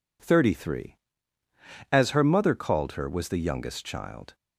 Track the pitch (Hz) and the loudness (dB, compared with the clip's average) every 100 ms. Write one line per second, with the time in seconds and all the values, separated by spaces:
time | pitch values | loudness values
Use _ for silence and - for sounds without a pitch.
0 | _ _ - 170 123 82 82 64 50 _ | _ _ 2 4 4 0 -6 -6 -8 _
1 | _ _ _ _ _ _ - - - 139 | _ _ _ _ _ _ -20 -20 0 2
2 | 127 147 147 185 208 123 - 80 71 - | 4 2 4 4 2 -2 0 0 0 -6
3 | 71 85 82 90 82 65 62 - - - | -4 -4 -4 -2 -2 -4 -6 -10 -10 -10
4 | 50 53 - _ _ | -10 -14 -18 _ _